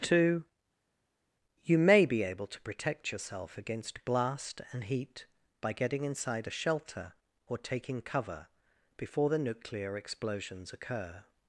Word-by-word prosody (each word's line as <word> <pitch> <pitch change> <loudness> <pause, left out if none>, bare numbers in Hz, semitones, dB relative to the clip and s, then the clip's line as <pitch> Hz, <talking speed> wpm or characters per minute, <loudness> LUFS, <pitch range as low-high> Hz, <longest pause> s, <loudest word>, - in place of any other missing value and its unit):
Two, 170 -1 +5 1.2
You 165 -1 +6
may 195 +4 +11
be 120 -9 +2
able 95 +1 -4
to - - -11
protect - - -3
yourself - - -8
against 110 -2 -7
blast 125 +2 0
and 125 -1 -5
heat 130 +3 -5 0.3
by 110 - -1
getting 135 +4 -1
inside 130 -5 -3
a - - -5
shelter 155 -1 -2 0.3
or - - -3
taking 125 -1 -5
cover, 95 - -4 0.5
before 145 0 +1
the 155 +1 +3
nuclear 115 -6 -4
explosions 100 -3 -6
occur. 105 -9 -7
125 Hz, 130 wpm, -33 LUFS, 105-145 Hz, 1.2 s, may